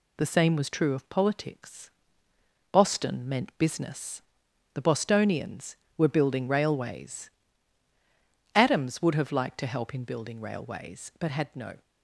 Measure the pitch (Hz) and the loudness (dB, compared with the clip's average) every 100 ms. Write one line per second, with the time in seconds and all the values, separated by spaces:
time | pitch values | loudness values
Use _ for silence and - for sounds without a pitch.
0 | _ - 151 175 165 160 139 - 156 135 | _ -4 2 4 4 2 -2 0 0 0
1 | _ - 202 202 - - - - - _ | _ 0 0 0 -10 -16 -20 -20 -20 _
2 | _ _ _ _ _ _ _ 185 196 - | _ _ _ _ _ _ _ 6 6 2
3 | - 131 123 135 - _ 160 - 143 - | -4 -4 -4 -4 -6 _ 0 0 -10 -10
4 | - - _ _ _ _ _ - 147 147 | -12 -14 _ _ _ _ _ 0 2 2
5 | - 208 208 156 98 101 - - _ - | 2 2 4 0 -4 -12 -14 -18 _ 2
6 | 156 160 139 131 127 139 151 143 120 73 | 4 4 2 0 0 2 2 0 -4 -10
7 | - - - _ _ _ _ _ _ _ | -14 -16 -18 _ _ _ _ _ _ _
8 | _ _ _ _ _ 208 233 185 127 - | _ _ _ _ _ 4 6 4 0 2
9 | 170 151 139 139 127 - 127 123 117 131 | 2 2 0 -2 -2 -6 -6 -4 -6 -6
10 | 120 123 113 113 107 101 117 101 - 90 | -6 -8 -8 -10 -10 -10 -10 -10 -12 -16
11 | - _ 165 139 147 135 104 - _ _ | -18 _ -4 -4 -6 -8 -12 -12 _ _